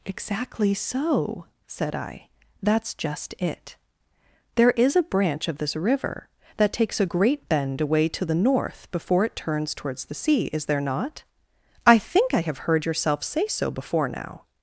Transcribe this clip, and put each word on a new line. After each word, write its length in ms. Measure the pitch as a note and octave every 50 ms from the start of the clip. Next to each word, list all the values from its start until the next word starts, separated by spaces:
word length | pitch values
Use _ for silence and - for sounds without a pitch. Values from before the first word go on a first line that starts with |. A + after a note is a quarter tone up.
| _
"Exactly 680 | - F#3+ - - - G3+ G#3 B3+ - - - G#3+ G3+ G3+
so," 720 | - - - - C4 D4 E4+ D#4 F#3+ D3 - - E3+ E3+ _ _ _ _
said 260 | _ - - - D3+ D3+
I; 360 | C#3 C3 - - - - _ _ _ _ _ _ _ -
"that's 320 | G3+ G#3+ A3+ - - -
just 400 | - - D3+ D3+ - - - -
it. 380 | - F3+ E3 - - _ - - _ _ _ _ _ _ _ _ _ _ _ _ _ _ _ _
There 160 | - A#3 B3
is 240 | - A#3 A#3+ C#4 C#4+
a 80 | F4+ E4+
branch 440 | - - F#3+ G3+ F3 C#3 - -
of 120 | - D3 -
this 160 | D3+ D3 -
river 520 | D#3 E3 G#3+ C4+ C4+ - - - - - _ _ _ _ - _
that 160 | - G#3+ G#3 -
takes 260 | - A3+ G#3+ - -
a 60 |
great 460 | G3 E3+ - F3 F#3+ A#3+ D4 C#4+ _ _
bend 320 | E3 D3 C#3 C3+ C3+ C3+
away 260 | D#3 C#3+ D#3 D#3 D#3 E3
to 160 | - - F#3
the 100 | D#3+ D#3+
north 540 | E3 F#3+ B3+ C#4 G#3+ A2+ - - - - -
before 320 | - E3+ - - F3+ F3+ G#3
it 100 | - _
turns 400 | - - - D3+ D3+ D3+ D3+ -
towards 300 | - - C#3 B2 - -
the 100 | _ -
sea, 320 | - - - D4+ B3 D3+ -
is 140 | - D#3 -
there 140 | - D3 C#3+
not? 440 | C#3+ C#3 C3 C#3+ G3+ D#4 _ - - _ _ _ _ _ _ _ _ _ _ - _
I 140 | A#3 A#3 G#3+
think 340 | - - - F4+ B4+ B4+
I 100 | - F#3+
have 160 | D#3+ E3 D3 -
heard 260 | - - D#3+ D#3+ D3+
yourself 400 | D#3+ D#3 - - D#3+ D3 D3 -
say 240 | - - D4+ G#4 G#4+
so 220 | - - C3+ C3+
before 360 | C3 C3 - - - D#3+ D3
now." 380 | B2 A#2 - - - - - _ _ _ _